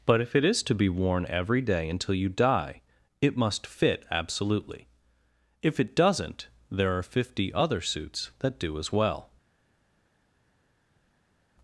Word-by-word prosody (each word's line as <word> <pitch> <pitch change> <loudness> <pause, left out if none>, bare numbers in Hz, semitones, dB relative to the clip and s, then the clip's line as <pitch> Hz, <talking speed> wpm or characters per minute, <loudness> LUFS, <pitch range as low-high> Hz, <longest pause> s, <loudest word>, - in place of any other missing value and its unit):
But 115 -1 +6
if 120 +3 -6
it 145 +1 +6
is 215 +7 +4
to 130 - +1
be 100 -2 +3
worn 90 0 0
every 90 +9 +1
day 90 -10 0
until 95 +4 -2
you 95 +1 0
die, 95 - +1 0.4
it 145 0 +3
must 110 -5 0
fit - - +1
absolutely. 100 +3 -2 0.7
If 155 -1 0
it 135 - 0
doesn't, 185 +2 +2 0.2
there 95 -1 +1
are 90 - -2
fifty 125 -3 -2
other - - +1
suits - - -4
that 135 0 -3
do 80 -3 -4
as 80 +1 -5
well." 105 +1 0
100 Hz, 145 wpm, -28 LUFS, 90-125 Hz, 0.7 s, But